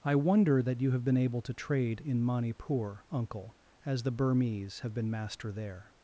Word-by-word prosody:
"I 145 Hz, -1 st, +3 dB
wonder 150 Hz, -3 st, +6 dB
that 125 Hz, 0 st, -2 dB
you 135 Hz, 0 st, +3 dB
have 130 Hz, -1 st, +1 dB
been 130 Hz, 0 st, +4 dB
able 125 Hz, -1 st, +1 dB
to 130 Hz, -, -6 dB
trade 125 Hz, -3 st, -1 dB
in 125 Hz, -6 st, 0 dB
Manipur, 120 Hz, -3 st, -2 dB
uncle, 115 Hz, -4 st, -6 dB, 0.3 s
as 135 Hz, -4 st, -2 dB
the 135 Hz, -, -1 dB
Burmese 120 Hz, -6 st, 0 dB
have 120 Hz, -3 st, -6 dB
been 115 Hz, -2 st, -2 dB
master 110 Hz, 0 st, -6 dB
there." 100 Hz, -1 st, -10 dB
120 Hz, 190 wpm, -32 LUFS, 110-130 Hz, 0.3 s, wonder